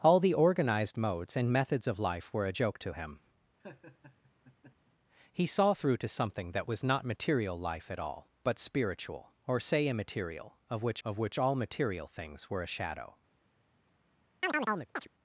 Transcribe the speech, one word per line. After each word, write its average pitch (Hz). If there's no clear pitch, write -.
All 175
the 180
organized 135
modes 95
and 120
methods 131
of 104
life 87
were 104
a 95
joke 104
to 90
him. 76
He 180
saw 202
through 135
to 110
something 98
that 92
was 117
not 131
material 110
life 82
at 92
all, 78
but 117
spiritual, 92
or 127
say 151
immaterial, 95
of 113
which 117
of 104
which 110
all 135
material 101
things 78
were 95
a 82
shadow. 76